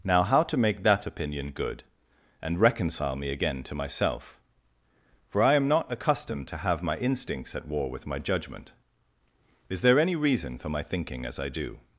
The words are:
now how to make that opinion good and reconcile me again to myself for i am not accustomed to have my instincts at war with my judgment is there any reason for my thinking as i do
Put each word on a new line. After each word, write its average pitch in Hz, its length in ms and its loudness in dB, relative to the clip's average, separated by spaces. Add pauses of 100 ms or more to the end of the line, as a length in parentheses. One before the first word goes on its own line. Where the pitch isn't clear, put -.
now 90 200 6
how 135 200 4
to 151 140 0
make 107 260 2
that 104 220 4
opinion 73 460 -6
good 60 320 -6 (580)
and 85 180 -2
reconcile 82 560 2
me 69 140 -6
again 69 340 -2
to - 120 -8
myself 71 640 -4 (920)
for 101 140 2
i 135 100 6
am 139 140 4
not 151 240 2
accustomed 95 560 -2
to 82 100 -10
have 82 240 0
my 80 160 -2
instincts 123 560 -4
at 71 140 -8
war 71 240 -2
with 64 160 -8
my 71 100 -4
judgment 78 540 -4 (960)
is 92 140 -4
there 123 180 6
any 175 160 2
reason 104 420 0
for 78 120 -6
my 76 120 -2
thinking 65 440 -4
as 62 120 -6
i 69 120 -4
do 64 300 -6 (200)